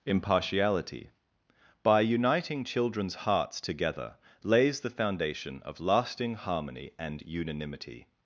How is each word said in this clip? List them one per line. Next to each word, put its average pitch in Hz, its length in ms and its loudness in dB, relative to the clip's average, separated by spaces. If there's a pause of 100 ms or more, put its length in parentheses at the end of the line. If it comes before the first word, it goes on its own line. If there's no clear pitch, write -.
Impartiality, 95 1040 0 (720)
by 107 180 8
uniting 127 640 2
children's 110 640 -2
hearts 95 360 2
together, 73 540 -4 (260)
lays 127 400 4
the 123 80 -4
foundation 82 760 -4
of - 160 -12
lasting 117 540 2
harmony 73 640 -6
and 76 240 -8
unanimity. 76 880 -6 (180)